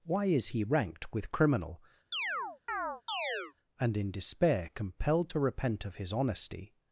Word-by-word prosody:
Why 185 +4 0
is 145 - +5
he 115 0 -1
ranked 105 - 0
with 110 -3 -4
criminal, 90 - +3 2.0
and 120 -4 +1
in 100 -2 -1
despair 95 - +3
compelled 150 - 0
to 155 - -1
repent 125 -6 0
of 100 -3 -9
his 100 -1 -4
honesty 125 -4 -1
115 Hz, 130 wpm, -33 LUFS, 100-150 Hz, 2.0 s, is